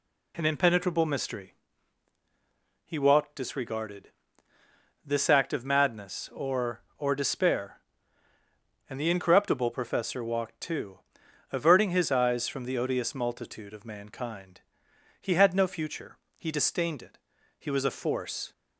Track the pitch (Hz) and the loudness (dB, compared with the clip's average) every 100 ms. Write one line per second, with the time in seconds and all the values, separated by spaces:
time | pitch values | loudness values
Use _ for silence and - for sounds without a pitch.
0 | _ _ _ - 156 151 180 175 175 160 | _ _ _ -2 -2 4 4 4 0 0
1 | 160 139 - 107 95 _ _ _ _ _ | 0 0 -4 -8 -12 _ _ _ _ _
2 | _ _ _ _ _ _ _ _ _ 160 | _ _ _ _ _ _ _ _ _ 2
3 | 139 147 - - 123 139 113 110 107 101 | 6 6 2 -8 -6 -6 -4 -4 -6 -10
4 | - _ _ _ _ _ _ _ _ _ | -16 _ _ _ _ _ _ _ _ _
5 | 143 143 - 143 131 135 127 139 139 110 | -2 0 4 4 4 -4 0 2 2 -2
6 | 98 - - 226 135 131 120 117 _ _ | -12 -12 -12 -8 -4 -2 -2 -6 _ _
7 | 143 139 139 - 180 123 98 - _ _ | -2 0 -2 0 0 0 -4 -16 _ _
8 | _ _ _ _ _ _ _ _ _ 135 | _ _ _ _ _ _ _ _ _ -4
9 | 160 180 170 180 - 135 120 - 120 127 | 0 0 6 6 6 0 0 -2 -2 -2
10 | 113 131 117 117 113 _ - 160 101 92 | -2 -6 -2 -4 -4 _ -6 -4 -4 -12
11 | _ _ - _ _ 131 143 185 208 180 | _ _ -20 _ _ 0 6 6 6 0
12 | 165 131 123 123 - 135 123 127 127 127 | 2 2 2 0 -4 -6 -4 -2 0 -2
13 | 120 135 123 120 110 - 104 104 110 104 | -2 -2 -4 -4 -12 -12 -14 -14 -12 -12
14 | 104 - 120 104 95 92 _ _ _ _ | -12 -8 -8 -8 -14 -20 _ _ _ _
15 | _ _ - 170 196 180 185 - 156 - | _ _ -2 4 4 4 0 0 -6 -8
16 | 107 - _ _ 160 147 - - 170 147 | -14 -20 _ _ -4 -2 -2 0 -2 -4
17 | 98 _ _ _ _ _ - 139 131 - | -12 _ _ _ _ _ -2 0 0 0
18 | 160 117 90 - - _ _ | -2 -2 -4 -10 -10 _ _